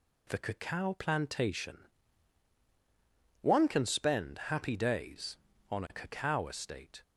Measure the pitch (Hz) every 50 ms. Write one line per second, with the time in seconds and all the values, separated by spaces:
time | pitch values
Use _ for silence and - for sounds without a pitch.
0 | _ _ _ _ _ - - 98 - - 107 _ - - 165 175 190 190 190 _
1 | - - 156 151 151 139 - - 131 104 - - - - 80 - - - _ _
2 | _ _ _ _ _ _ _ _ _ _ _ _ _ _ _ _ _ _ _ _
3 | _ _ _ _ _ _ _ _ - 139 196 294 320 294 - 151 123 - - -
4 | - 147 147 113 85 69 71 - - - 156 151 - - 120 95 110 120 117 85
5 | - - - - - - - _ _ _ _ _ _ _ 101 101 92 - - -
6 | - - - - - 147 151 123 85 69 - - - - 73 64 57 _ - -
7 | - _ _